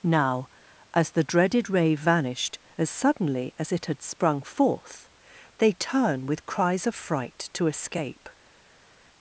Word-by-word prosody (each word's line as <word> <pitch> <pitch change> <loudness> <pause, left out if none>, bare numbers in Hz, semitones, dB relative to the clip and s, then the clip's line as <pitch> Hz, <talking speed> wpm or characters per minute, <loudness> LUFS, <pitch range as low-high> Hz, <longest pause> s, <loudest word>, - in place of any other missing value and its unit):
Now, 135 -7 +2 0.4
as 165 -2 +3
the 165 - +3
dreaded 185 - +3
ray 165 -5 +4
vanished 150 -5 +1 0.2
as 160 -1 +1
suddenly 160 - 0
as 155 +1 -5
it 175 - -1
had 155 -5 -5
sprung 150 -5 0
forth, 275 - -1 0.5
they 220 -2 +5
turn 200 - 0
with 150 +2 -3
cries 185 -1 0
of 235 - 0
fright 135 -7 -5
to 170 - +1
escape. 150 - -5
165 Hz, 135 wpm, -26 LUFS, 145-185 Hz, 0.5 s, they